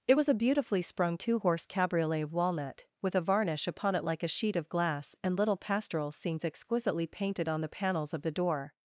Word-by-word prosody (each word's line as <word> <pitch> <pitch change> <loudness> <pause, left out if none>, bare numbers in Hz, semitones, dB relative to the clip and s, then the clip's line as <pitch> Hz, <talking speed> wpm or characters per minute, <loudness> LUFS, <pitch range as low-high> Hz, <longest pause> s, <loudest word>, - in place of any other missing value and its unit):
It 260 - +9
was 295 +1 +4
a 280 - +6
beautifully 235 -4 +2
sprung 170 -1 0
two 230 +5 +1
horse 170 -5 +1
cabriolet 165 -4 +1
of 150 +1 -5
walnut, 170 -5 -2 0.2
with 190 -1 0
a - - +6
varnish 180 -4 +2
upon 195 +2 0
it - - -1
like 165 0 -2
a 170 - 0
sheet 210 +4 +1
of 165 -2 -1
glass 170 -5 -1
and 185 -1 +1
little 205 0 +3
pastoral 180 -7 -2
scenes 160 +1 -4
exquisitely 170 0 -1
painted 195 -2 -3
on 155 0 0
the 155 - -3
panels 165 -4 -2
of 155 - -4
the 160 - -1
door. 150 -4 -1
175 Hz, 215 wpm, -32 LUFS, 160-200 Hz, 0.2 s, It